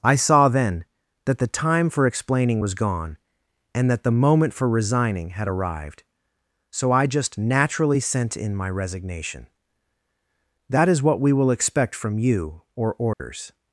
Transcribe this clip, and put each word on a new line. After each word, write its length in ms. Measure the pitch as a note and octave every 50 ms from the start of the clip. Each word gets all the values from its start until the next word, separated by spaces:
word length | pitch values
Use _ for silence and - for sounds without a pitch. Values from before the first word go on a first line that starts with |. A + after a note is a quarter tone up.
| -
I 120 | A#2+ C#3
saw 340 | C3+ - - D#3 C#3+ C#3+ C3
then 360 | A#2+ C3+ B2 G#2 F2 E2 - _ _ _ _ _ _ _ _
that 120 | - C3
the 80 | - B2+
time 460 | A#2 - - D3+ D#3+ E3 E3 E3+ E3
for 160 | - D3 C3+
explaining 540 | B2 - - - - C3 B2+ B2+ A#2+ A#2 A2
was 140 | G#2 G2+
gone 440 | F#2+ - A2+ G#2 F#2 E2 E2 D#2+ D2+ _ _ _ _ _ _ _ _ _ _ _ _
and 160 | A#2+ B2+ B2+
that 140 | B2 A2+ -
the 160 | B2 A#2 A#2+
moment 320 | C3+ C#3+ D#3 D#3 D#3+ B2+
for 160 | - - C3 B2
resigning 640 | A2+ A2+ G#2+ G2+ B2 B2 A#2+ A2+ G2+ F2+ E2 E2+
had 180 | F2 G#2 G#2+ G2
arrived; 560 | F#2+ F#2 F#2 F2 E2 D#2 D2+ D2 - - _ _ _ _ _ _ _ _ _ _ _ _ _ _
so 220 | - - C3+ B2+
I 140 | B2 C3 C#3
just 300 | C#3 B2 D3 C3 - -
naturally 640 | G#2 G#2+ A2+ C3 C#3 D3 D3+ - - D#3+ D3 C#3+ C#3
sent 380 | - - - B2+ A#2+ A2+ -
in 180 | - - G#2+ G2+
my 140 | G2 F#2+ F#2+
resignation. 760 | F#2 F#2+ F#2+ F2+ F2+ F#2 F#2 F#2 F2 D#2+ D2+ - - C2 A#1 _ _ _ _ _ _ _ _ _ _ _ _ _ _ _ _ _ _ _ _ _ _ _ _ _
That 180 | A#2 C#3 E3
is 160 | F#3 F3+ C#3+
what 160 | C3+ D#3 C#3+ G2
we 140 | C#3 C#3+
will 180 | C#3 C3+ C3+ C3
expect 460 | B2 - - - _ D3 B2+ A2 -
from 200 | - - A2 G#2
you 440 | A2 A#2 B2+ A#2 F#2+ E2 D2+ D2+ D#2+ _ _ _
or 180 | - A2+ A2 -
orders. 540 | - A#2+ A2+ G#2+ _ C2 A#1+ - - - - _ _ _ _